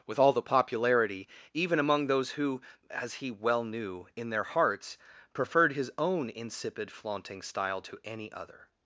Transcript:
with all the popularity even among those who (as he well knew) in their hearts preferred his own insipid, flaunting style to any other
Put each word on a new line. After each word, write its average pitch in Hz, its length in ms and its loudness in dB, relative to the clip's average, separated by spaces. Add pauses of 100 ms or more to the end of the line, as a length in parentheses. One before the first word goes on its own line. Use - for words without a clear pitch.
with 107 140 -4
all 139 140 8
the 123 80 2
popularity 117 840 2 (260)
even 165 260 2
among 147 280 2
those 131 240 2
who 139 300 -2 (280)
(as - 260 -8
he 131 160 -8
well 117 320 0
knew) 107 520 -6
in 117 140 -6
their 110 140 0
hearts 117 540 0 (360)
preferred 156 400 4
his 131 240 -2
own 160 320 0
insipid, 113 640 -8
flaunting 101 500 -8
style 95 400 -4
to - 220 -14
any 110 280 -10
other - 400 -16 (140)